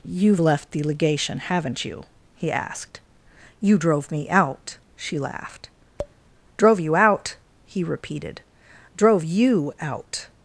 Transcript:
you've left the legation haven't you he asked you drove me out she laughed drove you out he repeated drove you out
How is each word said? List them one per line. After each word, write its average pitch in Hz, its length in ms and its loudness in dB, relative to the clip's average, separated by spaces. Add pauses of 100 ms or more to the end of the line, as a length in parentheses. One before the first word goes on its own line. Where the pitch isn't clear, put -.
you've 180 380 2
left 156 340 2
the 151 100 -4
legation 151 560 -2
haven't 156 460 -4
you - 200 -12 (300)
he - 160 -6
asked - 500 -8 (600)
you 202 180 6
drove 151 320 0
me 147 180 -6
out 170 500 0 (180)
she - 220 -8
laughed - 500 -10 (880)
drove 208 240 6
you 156 140 0
out 208 420 2 (300)
he 185 180 -6
repeated - 580 -8 (520)
drove 208 300 4
you 185 560 2
out - 480 -8 (160)